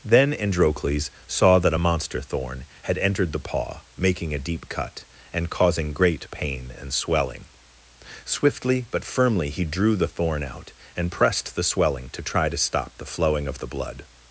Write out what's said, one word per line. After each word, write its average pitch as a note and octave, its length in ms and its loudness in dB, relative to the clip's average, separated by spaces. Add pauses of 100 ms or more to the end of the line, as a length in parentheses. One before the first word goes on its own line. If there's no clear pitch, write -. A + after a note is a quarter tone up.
Then C3 300 6
Androcles D#2+ 760 0 (160)
saw F#2 320 6
that E2+ 160 2
a F2 40 0
monster E2+ 440 0
thorn C2 440 -6 (180)
had F2+ 160 -2
entered F#2+ 340 0
the C#2+ 60 -4
paw, - 460 -6 (120)
making E2+ 380 0
a C#2+ 40 -4
deep D#2+ 300 -6
cut, - 380 -8 (260)
and F2 160 -2
causing D#2+ 460 2
great E2+ 360 2
pain B1+ 460 -6
and C#2 160 -8
swelling. C#2+ 540 0 (800)
Swiftly B2+ 680 0
but - 140 -2
firmly G#2+ 440 2
he E2+ 160 -2
drew F#2+ 320 2
the D#2+ 120 2
thorn D#2+ 340 -2
out, - 300 -10 (220)
and F2 160 -2
pressed - 440 0
the F2 80 -2
swelling C2+ 480 0
to - 120 -10
try D#2+ 260 0
to D2 80 -4
stop - 420 -4
the - 120 -12
flowing D#2 360 0
of C2 120 -6
the C2 80 -8
blood. C2 400 -8 (240)